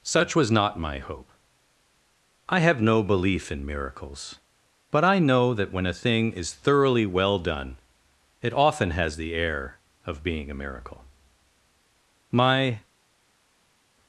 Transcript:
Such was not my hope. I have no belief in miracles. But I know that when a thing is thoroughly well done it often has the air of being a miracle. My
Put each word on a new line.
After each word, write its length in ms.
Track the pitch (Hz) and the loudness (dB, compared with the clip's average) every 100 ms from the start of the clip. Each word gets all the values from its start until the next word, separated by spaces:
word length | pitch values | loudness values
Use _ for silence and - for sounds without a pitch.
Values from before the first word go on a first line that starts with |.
Such 320 | - 165 - | 0 0 2
was 160 | 170 120 | 2 4
not 280 | 110 101 85 | 4 2 -2
my 200 | 80 69 | -8 -8
hope. 300 | - - - _ _ _ _ _ _ _ _ _ _ _ - | -12 -14 -16 _ _ _ _ _ _ _ _ _ _ _ -2
I 140 | 180 | 2
have 200 | 165 139 | 2 4
no 220 | 110 113 | 4 4
belief 480 | 98 98 95 87 - | 4 2 2 0 -4
in 140 | 73 | -8
miracles. 720 | 69 73 69 - 69 69 - - _ _ _ _ _ | -6 -8 -8 -10 -14 -14 -16 -18 _ _ _ _ _
But 140 | 147 | 2
I 140 | 175 196 | 4 4
know 340 | 147 127 123 | 4 4 4
that 200 | 113 95 | 0 -2
when 120 | 92 | -2
a 80 | 92 | -2
thing 380 | 85 127 113 113 | -2 0 0 0
is 200 | 90 87 | -4 -10
thoroughly 520 | - - 143 139 120 | -4 2 4 4 2
well 320 | 104 90 98 101 | 0 2 2 0
done 380 | 85 76 67 65 _ _ _ _ _ _ | -2 -6 -8 -14 _ _ _ _ _ _
it 120 | 120 | -4
often 380 | 135 147 - 92 | 2 2 2 -2
has 260 | 82 82 78 | 0 -2 -2
the 180 | 80 | -6
air 440 | 82 85 73 67 - _ _ - | -2 -2 -4 -8 -16 _ _ -14
of 160 | 73 | -8
being 260 | 82 78 71 | -6 -6 -8
a 60 | |
miracle. 480 | 69 69 64 - - - _ _ _ _ _ _ _ _ _ _ _ _ | -10 -10 -12 -16 -20 -20 _ _ _ _ _ _ _ _ _ _ _ _
My 480 | 120 127 131 135 107 _ _ _ _ _ _ _ _ _ _ _ _ | 2 4 2 0 -4 _ _ _ _ _ _ _ _ _ _ _ _